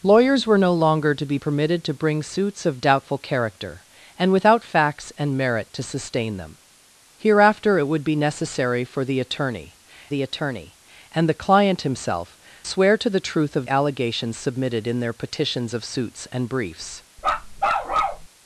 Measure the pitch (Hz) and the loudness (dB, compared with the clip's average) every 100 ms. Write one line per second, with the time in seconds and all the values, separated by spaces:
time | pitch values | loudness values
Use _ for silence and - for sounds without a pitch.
0 | 185 214 254 269 226 202 185 170 160 156 | 8 6 6 2 4 4 4 4 4 4
1 | 151 143 143 143 156 147 151 175 165 139 | 2 0 -2 -4 -2 0 0 0 -4 -2
2 | 156 151 147 - 202 - 175 131 143 135 | -2 -2 -4 -4 -4 -2 -4 0 2 2
3 | - 139 - 135 113 - 95 82 _ - | 0 -8 -2 -2 -2 -6 -14 -14 _ -20
4 | - - 185 190 208 233 - 165 147 - | -20 -2 2 4 6 4 2 2 2 -2
5 | - - 147 135 131 117 98 - - - | -16 -4 -2 0 0 0 -4 -10 -8 -8
6 | - 135 113 98 78 - _ _ _ _ | -6 -4 -4 -6 -10 -18 _ _ _ _
7 | _ _ 220 208 208 214 214 185 143 160 | _ _ 2 6 6 4 2 2 2 0
8 | 143 151 147 - 160 - 123 123 123 - | 0 0 0 -2 -6 -2 0 0 -2 -4
9 | 131 131 127 - 139 104 78 _ _ - | -2 -2 -2 -4 -4 -4 -12 _ _ -20
10 | - 143 135 - 147 110 80 _ _ - | -8 -6 -6 -4 -6 -6 -12 _ _ -20
11 | - 165 165 156 - 196 202 180 143 123 | -6 0 0 0 4 4 4 0 -2 -4
12 | - 90 87 - - - - - 190 220 | -4 -6 -8 -16 -20 -18 -8 2 4 4
13 | 240 190 - 165 151 151 123 135 147 135 | 0 -2 -2 -2 0 -2 0 0 0 0
14 | 120 113 117 113 143 123 131 117 113 123 | -4 -2 -6 -4 -6 -4 -2 -2 -2 -4
15 | 120 113 - - 143 131 120 117 - - | -4 -6 -10 -4 -4 -4 -6 -6 -6 -6
16 | 113 - - 127 120 127 95 80 - - | -6 -8 -10 -6 -4 -4 -6 -10 -16 -16
17 | _ - - - - - - - - 1077 | _ -6 -4 -4 -10 -4 -2 -2 -2 -2
18 | - - - _ | -2 -6 -18 _